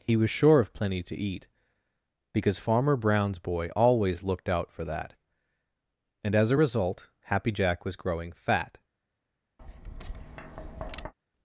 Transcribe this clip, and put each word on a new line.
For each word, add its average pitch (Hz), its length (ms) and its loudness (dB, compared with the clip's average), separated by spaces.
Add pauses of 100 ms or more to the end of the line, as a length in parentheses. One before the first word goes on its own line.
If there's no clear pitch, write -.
He 117 120 2
was 110 140 2
sure 151 300 6
of 107 140 -2
plenty 92 300 -4
to 85 120 -10
eat, 90 320 -6 (840)
because 101 240 2
Farmer 131 380 2
Brown's 104 440 2
boy 85 300 -4
always 107 540 2
looked 95 260 -2
out 87 220 -2
for - 140 -10
that, 80 280 -8 (1080)
and 104 120 0
as 110 160 4
a 135 60 4
result 113 540 0 (140)
Happy 101 280 -2
Jack 92 340 0
was 92 120 -6
growing 85 360 -6
fat. - 460 -4 (2750)